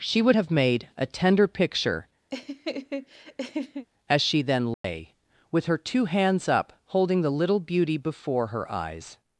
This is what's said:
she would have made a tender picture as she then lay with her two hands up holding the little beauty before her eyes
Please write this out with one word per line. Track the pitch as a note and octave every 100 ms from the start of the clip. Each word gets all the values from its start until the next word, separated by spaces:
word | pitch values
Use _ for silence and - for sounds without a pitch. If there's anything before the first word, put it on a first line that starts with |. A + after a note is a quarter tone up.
she | - A3
would | A#3
have | A3 E3+
made | D#3 B2+ A#2+ - -
a | C3
tender | - F#3 G3 G3+
picture | - F3 - A#2 E2 - _ _ C4 - C#4 D#4+ C#4 C4 C#4 C4+ - - - A#3+ D#4 B3+ C#4+ C4+ _ _
as | D3
she | - D#3
then | C3 C3 A#2+
lay | A#2 F#2+ D#2+ D#2+ _ _ _ _
with | E3 E3+
her | D#3+
two | - B3+ G#3
hands | G3 F#3+ F#3 -
up | A#2+ - _ _
holding | F#3+ F#3 F#3
the | D#3
little | C#3+ F3 G3+
beauty | E3 F3 D#3+ D#3
before | D#3 - - B2+ A2+
her | A2+ -
eyes | G2 D#2+ D#2+ - - _